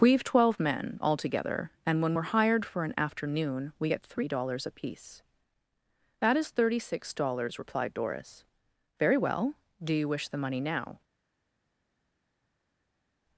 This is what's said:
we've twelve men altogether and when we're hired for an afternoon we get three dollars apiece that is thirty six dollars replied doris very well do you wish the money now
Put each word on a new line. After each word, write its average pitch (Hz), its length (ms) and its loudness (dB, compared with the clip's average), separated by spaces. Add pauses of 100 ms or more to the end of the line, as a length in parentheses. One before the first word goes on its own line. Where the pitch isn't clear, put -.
we've 254 220 8
twelve 233 360 4
men - 400 -2
altogether - 720 0 (120)
and 160 160 2
when 165 140 2
we're 165 180 -2
hired 220 340 2
for 170 200 -4
an 156 120 -4
afternoon 147 840 -2
we 156 100 0
get 156 180 -2
three - 220 -6
dollars 131 400 -4
apiece - 560 -12 (960)
that 233 180 4
is 311 140 -2
thirty 226 260 2
six - 380 -6
dollars 123 440 -2
replied 123 380 -4
doris 95 500 -6 (540)
very 180 180 4
well 175 380 0 (260)
do 160 140 -2
you 151 140 0
wish 147 220 -4
the 147 80 -6
money 131 220 -2
now 147 380 -6 (2500)